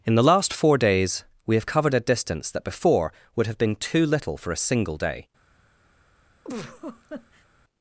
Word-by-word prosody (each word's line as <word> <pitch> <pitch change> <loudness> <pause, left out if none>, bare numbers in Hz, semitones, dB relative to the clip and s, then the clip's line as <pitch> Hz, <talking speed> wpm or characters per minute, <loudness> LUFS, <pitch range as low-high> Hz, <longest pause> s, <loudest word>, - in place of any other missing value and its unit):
In 115 - +1
the 115 - +5
last 180 +6 +5
four 150 -4 +3
days 95 -5 +1 0.2
we 110 - 0
have 110 -1 0
covered 155 -2 +1
a 125 - +4
distance 115 - -2
that - - -8
before - - 0 0.2
would 115 - 0
have 115 -1 -8
been 110 -3 0
too 165 +10 0
little 150 -1 -2
for - - -8
a - - -6
single 105 - -1
day. - - -6
115 Hz, 160 wpm, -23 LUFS, 110-150 Hz, 0.2 s, the